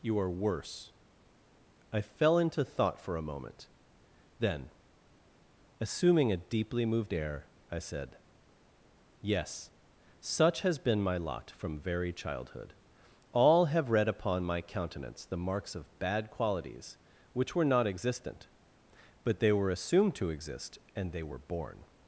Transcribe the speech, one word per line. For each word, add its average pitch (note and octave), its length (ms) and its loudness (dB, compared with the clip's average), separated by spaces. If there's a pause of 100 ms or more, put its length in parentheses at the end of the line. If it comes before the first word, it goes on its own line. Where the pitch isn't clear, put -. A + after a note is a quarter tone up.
"You A2 160 0
are F#2 140 2
worse"... F2+ 640 -4 (1000)
I A2 80 0
fell D#3 380 2
into E3 260 0
thought - 340 0
for F#2 160 -4
a D#2+ 140 -4
moment; C#2 400 -12 (680)
then, D#2+ 320 -2 (1080)
assuming D#3 540 4
a F2+ 60 2
deeply A2+ 480 -2
moved A2 260 0
air, D2+ 380 -4 (200)
I E2+ 100 -4
said: C#2+ 380 -8 (1000)
"Yes, - 520 -4 (500)
such - 400 2
has E3+ 160 0
been G#2+ 240 2
my F#2 160 0
lot C#2+ 320 -6
from D#2 280 -6
very F2 360 -2
childhood! B1+ 640 -10 (560)
All D#3 340 6
have D3 240 0
read G#2+ 180 4
upon F#2 380 -2
my F2 160 -2
countenance D#2+ 640 -8
the - 100 -6
marks F#2 400 -4
of - 240 -14
bad G#2+ 300 -2
qualities, D#2+ 640 -4 (380)
which B2+ 200 -2
were E3+ 120 4
not B2 200 4
existent; G#2 640 -4 (720)
but A2+ 180 0
they G#2+ 120 6
were G2+ 180 4
assumed F3+ 460 2
to F2 140 -2
exist D2+ 480 -8 (180)
and F#2 160 -4
they E2 120 -6
were C2+ 160 -10
born. C2 440 -8 (240)